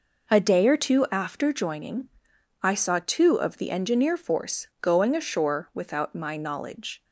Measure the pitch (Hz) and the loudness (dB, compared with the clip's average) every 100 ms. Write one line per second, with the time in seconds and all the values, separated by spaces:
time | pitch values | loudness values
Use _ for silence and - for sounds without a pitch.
0 | _ _ _ 214 208 185 214 294 - 262 | _ _ _ 4 6 4 6 2 2 2
1 | - 190 180 - 285 285 175 151 - 226 | 2 -2 -6 -2 -2 0 -4 -4 -6 -8
2 | 262 _ _ _ _ _ 190 196 - 175 | -10 _ _ _ _ _ 0 0 0 -2
3 | 175 - 349 247 170 - - 180 190 240 | -2 2 4 4 0 -4 -6 -4 0 2
4 | 294 339 - 160 143 - - _ 180 175 | 2 -2 -2 -4 -2 -8 -8 _ 2 2
5 | 214 311 - 180 147 147 - - 175 147 | 2 0 -4 -2 -2 -2 -6 -12 -6 -4
6 | 151 170 156 156 151 143 - - - - | -4 -6 -8 -6 -6 -6 -8 -12 -14 -14
7 | _ | _